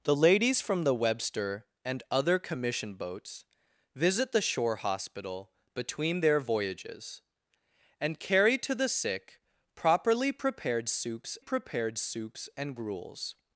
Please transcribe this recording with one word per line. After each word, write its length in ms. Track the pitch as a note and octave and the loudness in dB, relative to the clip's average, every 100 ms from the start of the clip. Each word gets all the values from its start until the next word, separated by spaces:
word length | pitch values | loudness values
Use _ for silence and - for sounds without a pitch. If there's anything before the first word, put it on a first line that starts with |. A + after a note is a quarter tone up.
The 120 | - | 2
ladies 460 | C#3+ D#3+ G3 A#3+ C4 | 6 8 8 6 2
from 220 | - F#3 | 2 2
the 120 | D3+ | 2
Webster, 720 | B2 A2+ A2+ - - G2+ G2+ _ _ | 4 2 0 -4 -4 -4 -6 _ _
and 160 | B2+ C3 - | -6 -6 -2
other 300 | C3+ D3 F3+ | 0 2 0
Commission 560 | - C#3 B2 - G#2+ | 0 -4 -2 -2 -6
boats, 500 | F#2+ F2+ F#2+ - - _ _ _ _ _ | -8 -8 -8 -12 -16 _ _ _ _ _
visit 380 | C3 E3+ F#3+ B3+ | 0 0 2 0
the 100 | G#3+ | 0
shore 360 | - - A#2 G#2+ | 0 0 0 0
hospital 760 | G#2 F#2+ - - F#2+ F#2 G2 _ _ | -2 -2 -4 -8 -8 -8 -12 _ _
between 460 | - B2 - D#3 F3+ | -8 -6 -4 -2 2
their 180 | D#3+ D3+ | 4 2
voyages, 840 | B2 A2+ G2 F#2 - - - - _ _ _ _ _ _ _ _ | 2 0 0 -6 -12 -12 -14 -16 _ _ _ _ _ _ _ _
and 200 | D3+ D#3+ | -6 -6
carry 380 | - F#3+ G#3 B3+ | 2 4 4 2
to 140 | - | -2
the 160 | B3 C4 | -2 0
sick 520 | - A2 F#2+ - _ _ _ _ | 0 -2 -4 -8 _ _ _ _
properly 560 | - E3 F3 A#3 A#3 C4+ | 0 2 4 4 2 0
prepared 580 | C4+ C4+ - C#3 A#2+ A#2 | 0 -4 -2 -2 -2 0
soups 480 | - A#2+ A2+ - - | -2 -2 -6 -8 -12
prepared 600 | - C4 - B2+ A2+ A2+ | -6 -6 -4 -4 -2 -4
soups 500 | - A#2 A2 - - - | -6 -6 -8 -10 -14 -10
and 180 | C#3+ | -8
gruels. 600 | A#2+ A2 F#2+ F2 - - - _ | -6 -6 -6 -8 -12 -12 -14 _